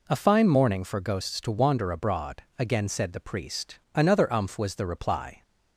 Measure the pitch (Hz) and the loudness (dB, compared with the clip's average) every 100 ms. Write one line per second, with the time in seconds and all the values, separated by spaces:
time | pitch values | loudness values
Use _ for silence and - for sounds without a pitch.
0 | _ 143 - 214 220 135 131 95 92 104 | _ 2 4 6 6 6 4 2 -4 -6
1 | 92 95 - - - 104 139 131 92 82 | -4 -4 -4 -6 -6 0 2 2 -2 -2
2 | 113 87 73 - _ - 117 110 101 - | -2 -2 -4 -12 _ -6 -2 0 -2 -2
3 | 98 - - 98 - - - - _ 156 | -4 -6 -8 -8 -6 -10 -10 -16 _ 2
4 | 160 202 165 113 95 - 101 - 92 85 | 4 4 4 2 -2 -4 -4 -4 -6 -4
5 | - 80 64 - _ _ _ | -2 -4 -6 -16 _ _ _